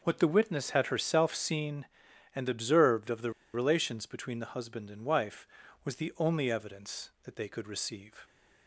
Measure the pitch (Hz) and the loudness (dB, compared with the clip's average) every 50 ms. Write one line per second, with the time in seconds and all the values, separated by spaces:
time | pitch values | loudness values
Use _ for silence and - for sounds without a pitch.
0 | _ 165 160 - 180 151 160 208 220 - 175 143 127 - - 143 123 - 131 110 | _ -2 2 2 2 4 4 2 2 2 -2 -6 -4 2 2 2 2 2 -2 -4
1 | - - - 160 165 156 - - - - 165 151 151 147 147 143 - - _ _ | -2 2 4 4 4 2 0 -4 -4 -2 -2 -2 -4 -6 -8 -10 -12 -16 _ _
2 | _ - - - - _ _ 135 131 123 123 117 113 117 151 170 156 131 117 107 | _ -20 -20 -20 -20 _ _ -4 -2 -2 -2 -2 2 4 8 8 8 8 6 4
3 | 104 - 117 110 117 117 110 _ _ _ - 120 123 139 165 165 - - 120 110 | 0 -4 -6 -2 -4 -6 -6 _ _ _ -4 0 2 4 4 2 2 -2 -4 -8
4 | - - - 117 - 127 120 117 117 - - 127 117 117 113 113 104 101 104 104 | -8 -10 -10 -10 -8 -6 -6 -6 -8 -6 -8 -8 -8 -6 -10 -10 -10 -10 -12 -8
5 | 110 135 160 143 110 104 - - - _ - - - - - _ _ 143 127 - | -2 2 2 2 2 0 -6 -14 -20 _ -20 -20 -20 -20 -20 _ _ -8 -6 -4
6 | 156 160 - - 165 160 170 156 139 123 113 107 104 104 98 98 101 - - - | -6 -8 -2 0 0 2 2 2 2 0 0 0 -4 -8 -16 -14 -14 -12 -12 -12
7 | - - _ _ _ - - - 110 101 - 123 104 104 104 - - - 117 98 | -12 -14 _ _ _ -14 -8 -8 -8 -6 -6 -8 -8 -6 -6 -6 -6 -6 -8 -10
8 | 98 107 - - - _ _ _ _ _ _ _ _ | -14 -18 -20 -20 -20 _ _ _ _ _ _ _ _